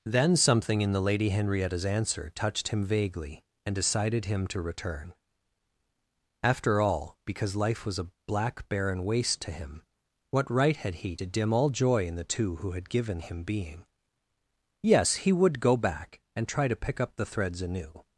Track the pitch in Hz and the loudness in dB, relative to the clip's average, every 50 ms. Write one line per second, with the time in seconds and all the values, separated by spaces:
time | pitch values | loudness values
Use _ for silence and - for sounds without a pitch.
0 | _ 110 110 123 135 170 180 156 - - 123 113 - - 107 104 104 101 98 95 | _ 0 2 4 4 6 6 6 6 6 6 4 4 2 2 2 4 4 2 2
1 | 95 101 104 104 107 107 95 107 104 101 98 95 92 90 92 87 92 98 101 110 | 4 2 2 4 2 2 2 2 2 2 2 0 0 0 -2 -2 0 0 0 0
2 | 110 - - - - 82 _ - 107 107 - - - - - 107 101 95 107 107 | 0 -2 -2 -4 -6 -10 _ -2 -4 -2 -2 -4 -4 -2 -2 -2 0 0 0 0
3 | 104 98 90 87 78 73 78 - _ _ _ _ _ 104 98 95 95 - - 110 | 0 -2 -4 -6 -8 -8 -12 -14 _ _ _ _ _ -4 -2 0 0 0 0 2
4 | 104 110 117 117 101 98 110 98 95 90 - 92 82 85 82 - - 90 80 76 | 0 2 0 0 0 0 -2 0 -2 -2 -4 -4 -4 -4 -6 -4 -6 -6 -6 -6
5 | 78 90 - _ _ _ _ _ _ _ _ _ _ _ _ _ _ _ _ _ | -10 -14 -16 _ _ _ _ _ _ _ _ _ _ _ _ _ _ _ _ _
6 | _ _ _ _ _ _ _ _ - 117 131 - - 120 104 104 107 101 87 76 | _ _ _ _ _ _ _ _ 0 0 0 2 2 2 4 4 4 4 2 0
7 | 71 - - _ _ - 98 - 110 101 95 104 104 110 117 - - 107 92 95 | -4 -8 -14 _ _ -10 -6 -4 -4 -4 -2 0 0 0 -2 -2 -4 -6 -4 -4
8 | 90 87 _ _ _ - 104 104 107 131 - - - _ 104 98 98 98 92 92 | -6 -8 _ _ _ -4 -2 0 0 -2 -4 -6 -8 _ -4 -2 0 0 -2 -2
9 | 90 101 113 123 120 - - - - - 82 76 80 71 73 78 _ _ _ _ | -2 0 0 0 0 -2 -4 -4 -6 -10 -8 -8 -10 -10 -12 -16 _ _ _ _
10 | _ _ _ _ _ _ - 135 127 - 120 127 139 156 151 - - 104 85 - | _ _ _ _ _ _ -2 -2 0 2 2 2 4 2 2 0 -4 -6 -6 -4
11 | - 98 85 - 95 90 92 110 107 107 110 120 139 151 120 - 131 127 123 110 | -6 -6 -6 -6 -8 -4 -2 0 0 2 2 2 2 2 2 2 2 4 4 2
12 | 92 85 85 85 85 - - - 113 95 85 80 101 95 87 92 90 - - 120 | 0 -2 -4 -6 -6 -6 -2 -2 -2 -2 -2 -4 -6 -6 -6 -6 -6 -2 -2 -2
13 | 120 107 95 85 80 - 85 85 87 95 107 104 92 78 78 85 - _ _ _ | 0 0 -4 -6 -6 -8 -10 -8 -4 -4 -4 -4 -4 -8 -12 -16 -18 _ _ _
14 | _ _ _ _ _ _ _ _ _ _ _ _ _ _ _ _ - 220 208 127 | _ _ _ _ _ _ _ _ _ _ _ _ _ _ _ _ 4 4 6 6
15 | 92 - - - - 196 190 170 190 185 147 123 - 123 127 123 107 98 80 - | 6 2 -2 2 2 2 4 6 4 4 4 2 4 4 4 4 2 -2 -2 -4
16 | - _ - _ _ _ _ 117 117 - - 147 143 127 113 - - - 143 - | -12 _ -20 _ _ _ _ -6 -4 -2 -2 -2 0 0 -2 -2 -4 -6 -2 -4
17 | 127 - _ - 107 - - 113 98 92 87 90 92 90 90 92 78 76 - - | -4 -4 _ -8 -8 -4 -2 -2 -2 -2 -2 -4 -6 -4 -4 -6 -6 -10 -16 -20
18 | _ _ _ | _ _ _